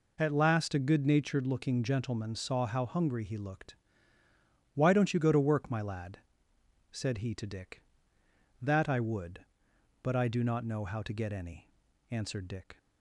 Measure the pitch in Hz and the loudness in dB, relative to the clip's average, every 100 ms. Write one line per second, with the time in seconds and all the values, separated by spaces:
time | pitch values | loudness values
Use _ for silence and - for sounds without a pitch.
0 | _ - 156 147 156 165 - 147 131 156 | _ -4 0 4 4 4 2 0 4 4
1 | 139 147 - 143 131 127 - 123 120 135 | 6 4 4 -2 0 -2 0 0 2 -2
2 | 123 117 110 110 - 127 117 131 123 175 | 0 -4 -4 -6 -2 -2 0 -2 -2 0
3 | 160 123 98 107 98 95 - - _ _ | 0 0 -4 -6 -6 -10 -18 -20 _ _
4 | _ _ _ _ _ _ _ - 156 202 | _ _ _ _ _ _ _ 2 4 6
5 | 196 175 156 151 139 147 - 113 104 92 | 4 4 4 4 4 2 0 -6 -4 -8
6 | 90 101 _ _ _ _ _ _ _ - | -10 -16 _ _ _ _ _ _ _ -4
7 | 139 113 113 107 101 98 92 - _ _ | -2 0 -4 -4 -6 -8 -12 -18 _ _
8 | _ _ _ _ _ _ 123 151 156 127 | _ _ _ _ _ _ 0 2 2 0
9 | 110 110 87 92 _ _ _ _ _ _ | 0 -4 -6 -14 _ _ _ _ _ _
10 | 127 127 123 120 120 117 117 110 98 110 | -2 0 0 0 0 -2 -4 -4 -4 -6
11 | 98 107 107 101 85 80 _ _ _ _ | -6 -6 -4 -6 -10 -12 _ _ _ _
12 | _ 117 104 104 90 95 - - _ _ | _ -6 -4 -6 -8 -12 -14 -20 _ _